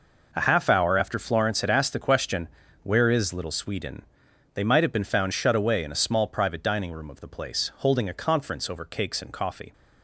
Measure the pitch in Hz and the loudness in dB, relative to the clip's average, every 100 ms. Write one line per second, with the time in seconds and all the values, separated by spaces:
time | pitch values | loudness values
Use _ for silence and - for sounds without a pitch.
0 | _ _ _ - - 165 - 98 87 95 | _ _ _ -2 2 2 4 4 6 2
1 | - 107 - 113 110 107 101 120 135 117 | 2 -4 0 2 2 0 2 2 0 -4
2 | - 135 - 90 82 - - _ 98 110 | 2 2 2 -4 -4 -12 -20 _ 0 4
3 | 117 120 92 90 82 - - 98 73 - | 4 4 0 -4 -6 -6 -6 -6 -6 -12
4 | - _ _ _ _ - 104 139 165 110 | -16 _ _ _ _ -2 4 4 4 0
5 | 98 107 95 - 131 113 104 104 76 82 | 0 0 0 2 2 4 2 0 0 -4
6 | - 113 107 - 95 82 107 104 90 80 | 0 0 0 0 -2 0 -2 -2 -4 -8
7 | 76 69 - - 73 - - - 135 131 | -10 -12 -14 -10 -6 -6 -6 -2 0 2
8 | 101 - - 156 - 80 - 85 82 - | 0 -4 -2 -2 -2 -8 -6 -8 -8 -6
9 | 98 - - - 95 - - _ _ _ | -4 -6 -10 -6 -6 -6 -16 _ _ _